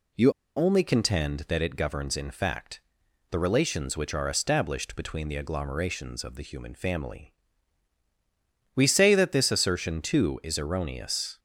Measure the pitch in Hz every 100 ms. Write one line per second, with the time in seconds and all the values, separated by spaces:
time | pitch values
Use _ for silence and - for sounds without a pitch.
0 | _ - 127 - _ - 175 196 - 123
1 | - 92 73 73 - 82 80 67 76 73
2 | 69 76 71 - 95 62 - - _ _
3 | _ _ _ 87 90 120 165 - 67 78
4 | 76 76 71 - - 151 76 69 - -
5 | - 80 76 71 71 78 71 71 87 -
6 | 65 62 - 64 73 69 58 - 92 85
7 | 65 82 76 _ _ _ _ _ _ _
8 | _ _ _ _ _ _ _ - 139 -
9 | 196 196 185 139 127 104 - 87 - 80
10 | - 160 87 65 80 80 73 92 78 64
11 | - - - -